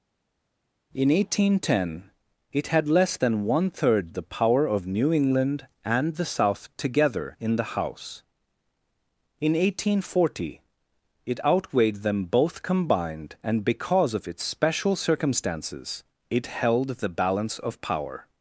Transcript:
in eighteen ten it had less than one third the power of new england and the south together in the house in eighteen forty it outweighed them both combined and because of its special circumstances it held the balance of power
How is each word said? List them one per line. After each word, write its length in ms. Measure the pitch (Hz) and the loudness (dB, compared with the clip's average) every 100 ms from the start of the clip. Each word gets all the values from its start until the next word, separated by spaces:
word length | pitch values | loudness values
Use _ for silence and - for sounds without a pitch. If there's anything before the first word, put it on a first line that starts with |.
| _ _ _ _ _ _ _ _ _ | _ _ _ _ _ _ _ _ _
in 160 | 131 135 | 0 2
eighteen 480 | 170 202 - 202 196 | 2 2 2 2 2
ten 480 | - 110 90 80 - _ _ _ _ | 2 0 0 -6 -14 _ _ _ _
it 180 | 139 - | -6 0
had 200 | 160 151 | 0 4
less 300 | 165 185 - | 2 2 0
than 260 | 123 110 | 0 0
one 280 | 104 143 190 | 2 0 0
third 420 | - 139 107 85 | 0 2 2 0
the 100 | 90 | -8
power 440 | 85 - 113 127 147 | -10 0 2 4 2
of 200 | 104 90 | 0 0
new 260 | 98 143 | 0 2
england 540 | 160 135 131 131 143 - _ | 2 2 2 0 -4 -10 _
and 320 | 107 117 156 | -2 0 -2
the 100 | 156 | -4
south 440 | 175 - 104 101 - - | -6 0 0 0 -8 -8
together 580 | 143 123 147 98 69 - | -2 2 2 0 -6 -6
in 160 | 113 113 | -2 -2
the 180 | 110 | -2
house 480 | - 80 - - - _ _ _ _ _ _ _ _ _ _ _ _ | -2 -4 -6 -16 -18 _ _ _ _ _ _ _ _ _ _ _ _
in 160 | 151 160 | 0 2
eighteen 440 | 190 196 208 202 | 0 0 0 0
forty 600 | - 180 170 - 80 - _ _ _ _ _ _ | 0 2 2 0 -8 -8 _ _ _ _ _ _
it 180 | - 123 | -6 -2
outweighed 600 | 143 180 - 127 110 101 | 2 2 2 2 2 2
them 200 | 104 101 | 0 0
both 400 | 87 120 165 - | 2 2 2 -2
combined 720 | - 185 165 95 82 78 76 - | -2 0 2 0 0 -6 -12 -8
and 220 | 113 110 | -2 0
because 500 | 101 117 - 190 143 | 0 -4 0 2 2
of 140 | 107 - | -2 -6
its 160 | 85 | -10
special 500 | - - - - 202 | -10 0 0 0 -2
circumstances 1120 | 185 - 156 147 120 98 82 - 71 64 - _ _ _ | -2 0 0 0 -2 -4 -6 -8 -12 -12 -14 _ _ _
it 160 | 120 - | -4 -4
held 400 | - 120 117 135 | -2 0 0 -2
the 220 | 123 101 | -4 -6
balance 500 | 82 92 98 110 - | -2 0 0 -2 -6
of 220 | 120 - | -8 -8
power 480 | - 80 69 65 - _ | -6 -4 -4 -10 -16 _